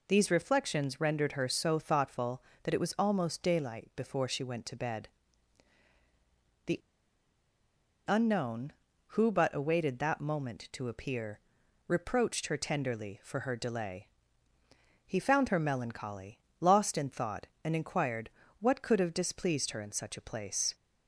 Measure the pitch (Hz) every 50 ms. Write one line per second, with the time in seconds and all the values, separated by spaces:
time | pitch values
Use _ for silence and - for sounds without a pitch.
0 | _ - 190 208 196 - 180 170 - - 269 277 269 - - 151 143 139 127 -
1 | 160 151 156 147 147 139 - 139 127 127 - - - 170 160 156 - - 165 147
2 | 135 - - - 123 120 123 - _ - - _ _ 160 160 - 175 160 - -
3 | 196 208 208 190 175 160 - - - 180 175 165 143 120 113 110 - - _ -
4 | 127 - - 135 131 127 - - 135 123 123 110 - - - 117 127 120 113 107
5 | 101 - _ _ _ _ _ _ _ _ _ - _ _ _ _ _ _ _ _
6 | _ _ _ _ _ _ _ _ _ _ _ _ _ - 170 - _ _ _ _
7 | _ _ _ _ _ _ _ _ _ _ _ _ _ _ _ _ _ _ _ _
8 | _ - 190 220 233 226 214 185 139 117 113 113 127 147 - _ _ _ _ _
9 | _ _ - - 220 226 196 180 165 - - 147 135 156 165 170 160 143 127 123
10 | 143 151 160 - 143 147 151 151 135 120 101 - - - - - 131 120 110 -
11 | - 143 131 117 110 107 104 - _ _ _ _ _ _ _ _ _ - - -
12 | - - - 247 233 - - - - - 160 139 - - 160 143 135 131 120 107
13 | 107 101 95 - - - - 139 117 131 123 117 - 120 117 117 110 98 92 95
14 | 104 _ _ _ _ _ _ _ _ _ _ _ _ _ - _ _ _ _ _
15 | _ _ - 185 - - 269 277 269 240 202 170 151 151 139 127 123 117 117 -
16 | - 104 104 98 95 98 - _ _ _ _ _ 160 175 196 214 202 - - 165
17 | 143 127 - - 123 110 101 90 - _ _ _ _ 160 160 160 156 - - -
18 | 156 127 117 113 113 - _ - - - _ _ 202 240 277 - - - 233 190
19 | 180 170 165 - 180 - - - - 185 160 135 - - - 113 104 104 - -
20 | 110 104 - 107 _ - - 110 104 95 - 104 104 - - _ _ _ _ _
21 | _